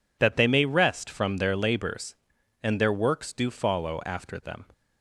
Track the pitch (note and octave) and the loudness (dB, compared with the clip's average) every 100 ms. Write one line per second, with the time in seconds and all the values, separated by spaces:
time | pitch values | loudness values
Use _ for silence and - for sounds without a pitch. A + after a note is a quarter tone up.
0 | _ _ A2+ A2+ A#2 C3+ C#3+ D3+ E3+ - | _ _ 2 4 4 4 2 2 2 0
1 | - - G2+ G2 F#2+ G2 G#2+ A#2 F#2+ - | -16 -2 -2 0 0 0 0 0 -4 -8
2 | - - _ _ _ _ A2 G#2 A2 G2+ | -14 -18 _ _ _ _ -2 2 2 2
3 | A#2 D#3 - - B2 - A2 F#2 E2 D#2+ | 0 0 -6 -4 -6 -2 0 0 -2 -6
4 | - F2+ - F#2+ - D#2+ F2 _ _ _ | -6 -10 -10 -12 -10 -14 -16 _ _ _